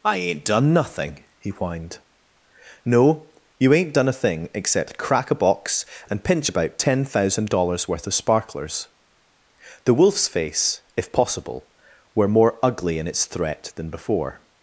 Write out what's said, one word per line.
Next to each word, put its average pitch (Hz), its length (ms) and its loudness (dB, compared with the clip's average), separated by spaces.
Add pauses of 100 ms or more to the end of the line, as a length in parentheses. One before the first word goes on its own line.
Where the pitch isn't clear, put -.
"I 107 140 0
ain't 87 280 -4
done 127 280 4
nothing!" 73 520 -2 (120)
he - 140 -8
whined. 85 480 -8 (840)
"No, 127 500 4 (260)
you 131 120 6
ain't 160 220 2
done 131 140 2
a 127 160 -4
thing 85 280 -2
except - 460 -4
crack - 320 -2
a 113 60 2
box - 500 0 (240)
and 98 140 -6
pinch 165 260 0
about - 320 -2
ten 135 260 0
thousand 101 440 0
dollars' 90 400 -2
worth 85 180 -6
of 98 80 -4
sparklers!" - 720 -2 (960)
The 123 120 4
Wolf's 190 340 4
face, - 540 -4 (120)
if - 160 -4
possible, - 600 -4 (440)
were 104 140 4
more 113 340 4
ugly 90 360 0
in 80 100 -6
its - 160 -4
threat - 500 -6
than 82 160 -10
before. 82 500 -4 (220)